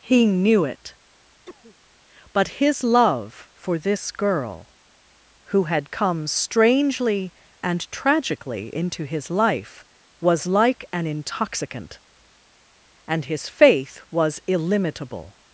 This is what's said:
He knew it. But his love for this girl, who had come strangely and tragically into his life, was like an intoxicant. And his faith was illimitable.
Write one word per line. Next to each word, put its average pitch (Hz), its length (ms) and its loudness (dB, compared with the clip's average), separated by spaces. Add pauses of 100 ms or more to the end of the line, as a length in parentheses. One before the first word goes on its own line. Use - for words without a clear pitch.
He 240 240 4
knew 196 400 4
it. - 300 -10 (1400)
But 196 160 0
his 285 340 0
love 208 720 2
for 175 240 -4
this 196 320 -4
girl, 123 640 -4 (720)
who 196 200 0
had 151 260 -4
come 170 360 -2
strangely 226 1040 0 (300)
and 175 300 -4
tragically 143 840 -2
into 170 300 -4
his 143 260 -6
life, 170 540 -2 (360)
was 170 260 2
like 214 460 2
an 170 140 -4
intoxicant. 151 920 -6 (1040)
And 156 200 -4
his 147 220 -6
faith 165 600 4
was 160 360 0
illimitable. 165 920 -4 (140)